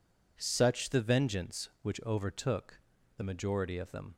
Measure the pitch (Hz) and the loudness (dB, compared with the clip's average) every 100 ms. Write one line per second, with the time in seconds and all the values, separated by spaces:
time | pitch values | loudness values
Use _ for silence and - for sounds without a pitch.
0 | _ _ _ - - - 123 - - 135 | _ _ _ -8 -4 4 4 4 0 0
1 | 110 123 135 101 87 - - _ 107 - | 4 4 4 0 -4 -8 -10 _ -6 -4
2 | 117 107 98 - 135 98 - - _ _ | -2 -2 -2 -2 -2 -2 -4 -20 _ _
3 | _ - 95 92 101 101 90 90 90 - | _ -6 -6 -2 0 0 0 -4 -6 -8
4 | 98 | -10